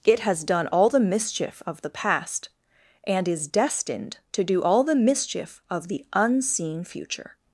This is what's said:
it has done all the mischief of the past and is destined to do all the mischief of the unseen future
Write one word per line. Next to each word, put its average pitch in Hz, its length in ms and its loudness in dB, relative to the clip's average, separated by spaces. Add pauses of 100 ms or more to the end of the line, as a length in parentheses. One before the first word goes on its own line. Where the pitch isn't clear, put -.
it 220 180 4
has 175 220 0
done 170 240 0
all 190 220 4
the 269 100 4
mischief 202 680 -2
of 160 160 -10
the 151 60 -8
past - 600 -4 (560)
and 185 220 0
is 160 200 -4
destined - 760 -2 (120)
to 196 120 0
do 185 180 2
all 196 200 4
the 302 140 2
mischief - 640 0 (100)
of 175 180 -6
the - 260 -6
unseen 190 720 0
future - 500 -12 (180)